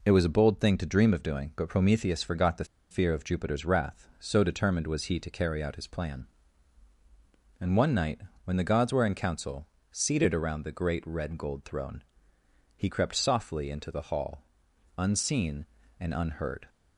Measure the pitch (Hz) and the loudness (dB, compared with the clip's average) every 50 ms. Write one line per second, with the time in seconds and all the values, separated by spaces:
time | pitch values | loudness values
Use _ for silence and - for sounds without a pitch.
0 | - 104 98 92 85 82 78 104 110 110 104 - - 107 95 90 92 76 - 98 | 4 6 6 6 6 4 4 6 6 6 4 4 2 2 2 2 0 0 4 4
1 | 113 113 95 76 - 82 73 67 71 76 - - 85 82 - 95 92 98 110 110 | 6 6 4 2 0 -4 -4 -4 -6 -8 -4 -6 -6 0 2 2 4 4 4 2
2 | - 95 85 - - - 90 80 90 85 80 - 85 - _ _ _ _ - - | 2 -2 -2 -2 -4 -4 0 2 2 2 2 0 -8 -10 _ _ _ _ -2 0
3 | 92 85 80 76 - - 87 80 - 76 73 71 78 82 92 87 71 73 - - | 2 2 2 -2 -2 -4 -4 -4 -2 -4 -4 -4 0 2 2 2 2 -2 -10 -16
4 | - - _ - - - - 107 101 87 80 - - 98 90 85 78 78 78 76 | -20 -20 _ -16 -8 0 2 4 4 2 0 0 0 0 0 0 -2 -2 -4 -4
5 | - - 90 82 - 85 - - 87 82 80 76 76 71 67 - - - - - | -2 -2 -4 -4 -4 -8 -4 -4 -2 -2 -2 -4 -6 -6 -8 -10 -14 -10 -8 -6
6 | 87 76 69 65 64 - _ _ _ _ _ _ _ _ _ - - _ _ _ | -6 -6 -6 -10 -12 -16 _ _ _ _ _ _ _ _ _ -20 -20 _ _ _
7 | _ _ - - _ _ _ _ _ _ _ _ 90 90 92 104 131 160 139 95 | _ _ -20 -20 _ _ _ _ _ _ _ _ 0 2 4 4 4 4 4 2
8 | 80 78 - - - - _ - _ - 90 92 87 85 107 117 123 120 135 131 | 2 0 -4 -8 -12 -20 _ -14 _ -2 -2 0 2 2 4 2 4 2 2 2
9 | 117 104 92 - - 92 80 - - - 69 69 80 _ _ _ _ _ _ - | 2 2 0 0 -2 -2 -2 -4 -6 -8 -8 -8 -12 _ _ _ _ _ _ -6
10 | - - 147 151 127 92 80 82 78 80 78 76 76 - 76 - 90 87 85 82 | -2 -2 2 2 2 2 2 0 0 -2 -2 -4 -6 -8 -4 -2 0 0 0 0
11 | - 80 82 82 76 73 82 76 - 73 69 69 - - - 71 67 69 71 - | -4 -6 -6 -6 -4 -6 -6 -6 -6 -6 -6 -6 -10 -8 -6 -6 -6 -6 -10 -14
12 | _ _ _ _ _ _ _ _ _ _ _ _ _ _ _ _ - 95 - - | _ _ _ _ _ _ _ _ _ _ _ _ _ _ _ _ -6 -4 0 0
13 | 90 - - - - 139 127 113 - - 80 76 71 69 73 73 - 78 73 73 | -2 0 0 -2 0 2 2 0 0 -4 -6 -6 -4 -6 -6 -8 -8 -8 -8 -8
14 | 71 - 78 73 67 - - - _ _ _ _ _ _ _ _ _ _ _ - | -6 -4 -4 -4 -4 -6 -8 -12 _ _ _ _ _ _ _ _ _ _ _ -2
15 | 90 98 104 104 - - 156 131 90 78 73 71 78 _ _ _ _ _ _ _ | -2 0 0 0 -2 -2 -2 0 -2 -2 -4 -6 -10 _ _ _ _ _ _ _
16 | 92 82 78 80 85 80 71 - 76 65 65 - - _ _ _ _ _ _ | -6 -4 -2 -2 -2 -4 -4 -4 -4 -6 -6 -8 -12 _ _ _ _ _ _